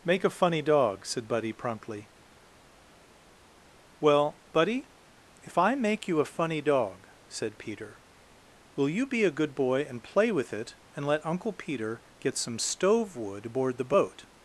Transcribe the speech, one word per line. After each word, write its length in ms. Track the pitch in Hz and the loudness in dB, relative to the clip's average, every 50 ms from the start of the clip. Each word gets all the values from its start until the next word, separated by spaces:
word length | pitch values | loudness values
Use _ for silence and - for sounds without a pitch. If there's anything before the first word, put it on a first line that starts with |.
| _ | _
"Make 200 | 165 180 190 - | 0 0 2 2
a 60 | 180 | -2
funny 320 | - - 190 175 170 156 | 2 2 2 2 2 0
dog," 440 | 143 151 151 147 131 107 95 95 - | 2 4 4 4 4 2 0 -4 -8
said 220 | - - 131 113 | -8 -8 -8 -4
Buddy 260 | 110 120 113 107 113 110 | -2 -4 -2 -2 -4 -8
promptly. 560 | - - 123 113 107 - - 107 107 110 - - - - - - - - - - - - - - - - - - - - - - - - - - - - - - - - - - - _ - - - | -6 -6 -8 -8 -8 -10 -12 -14 -14 -14 -18 -20 -20 -20 -20 -20 -20 -20 -20 -20 -20 -20 -20 -20 -20 -20 -20 -20 -20 -20 -20 -20 -20 -20 -20 -20 -20 -20 -20 -20 -20 -20 -20 -20 -20 _ -20 -10 2
"Well, 400 | 151 151 147 147 147 151 - - - - | 4 6 6 6 4 2 -2 -10 -20 0
Buddy, 360 | - 151 165 196 233 262 - - - - - - - - - - - - - | 2 2 4 4 0 -4 -6 -10 -20 -20 -20 -20 -20 -20 -20 -20 -20 -20 -20
if 140 | - - | -4 0
I 180 | 170 175 208 262 | 2 2 2 2
make 320 | 285 233 208 214 214 - | 2 0 0 -2 -2 -2
you 120 | - 170 151 | -2 0 0
a 60 | 135 | 0
funny 340 | - - - 170 165 160 151 | 0 -2 -4 -2 -2 -2 -2
dog," 480 | 135 151 143 131 117 95 92 95 - - - - - | 0 2 2 2 2 -2 -6 -12 -20 -20 -20 -20 -20
said 300 | - - - 120 110 107 | -16 -8 -6 -6 -6 -6
Peter, 440 | - - 117 104 - 107 107 113 - - - - - - - - - - - - - - - - | -10 -12 -12 -10 -10 -12 -16 -16 -20 -20 -20 -20 -20 -20 -20 -20 -20 -20 -20 -20 -20 -20 -12 -2
"will 140 | - 139 143 | -2 -2 0
you 160 | 165 214 269 | 0 -2 -2
be 180 | 269 254 233 214 | -2 0 2 2
a 80 | 175 | 2
good 220 | 139 143 156 143 131 | 2 0 -2 -2 0
boy 280 | - 135 127 127 135 | -2 0 2 2 0
and 200 | 147 139 123 117 | -2 -4 -8 -14
play 300 | - - - 190 214 240 | -14 0 2 2 2 4
with 200 | 208 147 117 - | 2 0 -2 -2
it 240 | - 104 117 - - - - - - | -6 -8 -8 -10 -14 -20 -20 -16 -12
and 100 | 151 143 | -6 -2
let 200 | 143 147 156 - | 0 0 0 0
Uncle 260 | 160 165 180 - 226 | -4 -4 -2 -4 -6
Peter 500 | 190 - - - 143 113 110 110 113 - - - - - | -8 -6 -8 -6 -6 -4 -4 -6 -6 -8 -12 -20 -20 -4
get 160 | - 123 120 | -4 -4 -4
some 220 | - - 123 117 110 | -4 -6 -6 -6 -6
stove 580 | - - - - - 190 220 233 226 202 - | -4 -6 -2 0 2 4 4 2 0 -4 -6
wood 300 | 123 110 98 98 104 107 | -8 -8 -8 -8 -10 -12
aboard 300 | 117 113 131 131 131 127 | -6 -2 0 0 0 -2
the 80 | 127 127 | -4 -2
boat?" 420 | 127 - 196 139 92 - - - - - - | 2 4 2 2 2 -4 -16 -20 -20 -20 -20